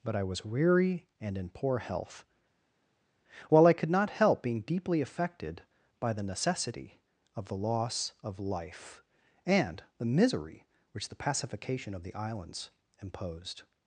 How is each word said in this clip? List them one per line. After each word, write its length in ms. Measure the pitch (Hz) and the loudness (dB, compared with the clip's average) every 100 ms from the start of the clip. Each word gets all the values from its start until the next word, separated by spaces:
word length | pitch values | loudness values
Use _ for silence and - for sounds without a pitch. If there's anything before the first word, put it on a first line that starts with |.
But 120 | 117 | -2
I 80 | 107 | -2
was 220 | 95 92 | -2 -4
weary 640 | 107 120 170 180 185 175 _ _ | -4 2 6 6 4 0 _ _
and 180 | 107 98 | -6 -4
in 120 | 87 | -6
poor 300 | - 135 127 | -4 0 0
health, 460 | - 87 - - - _ _ _ _ _ _ _ _ _ _ - - | 0 -4 -4 -16 -20 _ _ _ _ _ _ _ _ _ _ -20 6
while 180 | 156 170 | 10 10
I 60 | |
could 180 | 165 160 | 8 2
not 200 | 185 202 | 0 0
help 320 | - 214 123 | 4 4 4
being 200 | 123 117 | 0 -4
deeply 380 | 107 175 190 165 | -2 -4 0 -2
affected 640 | 127 - 175 - - 165 _ _ _ _ | -2 -4 -4 -4 -10 -10 _ _ _ _
by 120 | 120 | -2
the 100 | 104 | -2
necessity 800 | 101 92 175 180 - 110 65 - _ _ _ - | -4 -2 -2 0 -4 -8 -14 -18 _ _ _ -12
of 120 | 95 | -6
the 80 | 98 | -4
loss 580 | 107 113 117 - - _ | 0 0 -2 -4 -6 _
of 180 | 113 95 | -10 -6
life 600 | 98 92 82 - - - _ _ _ _ - | -4 -4 -6 -14 -18 -20 _ _ _ _ 2
and 360 | 196 107 80 - _ | 2 2 -6 -16 _
the 80 | 117 | 0
misery 600 | 139 247 98 78 - _ _ _ | 4 4 2 -6 -14 _ _ _
which 160 | 104 - | -12 -10
the 80 | - | -4
pacification 760 | - 139 127 107 - 131 - | -2 -2 -6 -8 -6 -6 -6
of 100 | 98 | -8
the 100 | 90 | -8
islands 560 | 98 110 113 82 - - _ _ _ | -8 -6 -6 -10 -14 -14 _ _ _
imposed. 600 | 98 - 92 82 90 - - _ | -14 -8 -8 -8 -12 -16 -18 _